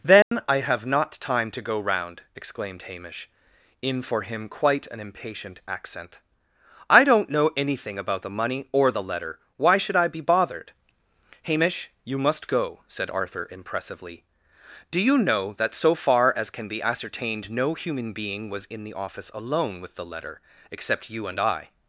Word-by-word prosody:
"Then 205 Hz, +5 st, +8 dB
I 140 Hz, 0 st, +4 dB
have 130 Hz, -4 st, 0 dB
not 140 Hz, +4 st, +1 dB
time 120 Hz, -4 st, -1 dB
to -, -, -7 dB
go 110 Hz, -1 st, -3 dB
round," 85 Hz, -4 st, -2 dB
exclaimed 95 Hz, -2 st, -7 dB
Hamish, 85 Hz, -4 st, -11 dB, 0.5 s
in 130 Hz, -1 st, -1 dB
for 110 Hz, -4 st, -2 dB
him 110 Hz, +1 st, -8 dB
quite 140 Hz, +2 st, +1 dB
an 115 Hz, -, -12 dB
impatient 105 Hz, -2 st, -11 dB
accent. -, -, -8 dB, 0.7 s
"I 240 Hz, -, +12 dB
don't 235 Hz, -7 st, +5 dB
know 150 Hz, +2 st, +3 dB
anything 140 Hz, -8 st, -2 dB
about 95 Hz, -1 st, -3 dB
the -, -, -8 dB
money 115 Hz, +6 st, -3 dB
or 135 Hz, -1 st, +5 dB
the -, -, -3 dB
letter. 95 Hz, -, -6 dB, 0.2 s
Why 180 Hz, -, +7 dB
should 200 Hz, -2 st, +1 dB
I 175 Hz, -1 st, +5 dB
be 160 Hz, -1 st, -9 dB
bothered?" 175 Hz, +4 st, +2 dB, 0.7 s
"Hamish, 165 Hz, +3 st, +1 dB, 0.2 s
you 135 Hz, +3 st, -4 dB
must 150 Hz, +3 st, 0 dB
go," -, -, -1 dB
said -, -, -4 dB
Arthur, -, -, -4 dB
impressively. 90 Hz, -1 st, -9 dB, 0.7 s
"Do 175 Hz, +2 st, +1 dB
you 275 Hz, +5 st, +5 dB
know 105 Hz, -, +2 dB
that 110 Hz, +2 st, -1 dB
so 160 Hz, 0 st, +4 dB
far 125 Hz, -5 st, +4 dB
as 110 Hz, -2 st, -2 dB
can 110 Hz, -3 st, -10 dB
be 110 Hz, +1 st, -4 dB
ascertained 110 Hz, -3 st, -3 dB
no 130 Hz, +7 st, 0 dB
human 130 Hz, -10 st, -6 dB
being 105 Hz, 0 st, -5 dB
was 100 Hz, -1 st, -6 dB
in 110 Hz, -1 st, -11 dB
the 110 Hz, -, -11 dB
office 95 Hz, 0 st, -8 dB
alone 115 Hz, -, -3 dB
with 90 Hz, -, -14 dB
the -, -, -8 dB
letter, 80 Hz, -1 st, -10 dB, 0.3 s
except -, -, -2 dB
you 110 Hz, -1 st, -6 dB
and -, -, -8 dB
I. -, -, 0 dB
120 Hz, 175 wpm, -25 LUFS, 100-150 Hz, 0.7 s, I